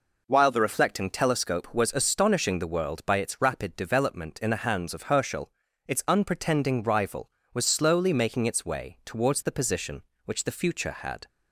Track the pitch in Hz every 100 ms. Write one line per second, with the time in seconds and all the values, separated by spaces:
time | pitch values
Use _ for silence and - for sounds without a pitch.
0 | _ _ _ 135 - 117 107 - 139 -
1 | 95 - 131 120 - 87 - 117 117 139
2 | - - 202 190 - 90 87 82 76 82
3 | - 98 - - 131 - 95 - 92 127
4 | 139 87 80 - 110 113 117 98 85 82
5 | - 147 127 76 71 _ _ _ - -
6 | - 190 202 175 - 156 135 127 107 107
7 | 98 65 - _ _ 123 - - 156 175
8 | 185 139 113 - 113 - 87 71 65 -
9 | - 110 123 143 - - 127 87 - 71
10 | _ _ - - - - 175 - 80 -
11 | 67 57 - _ _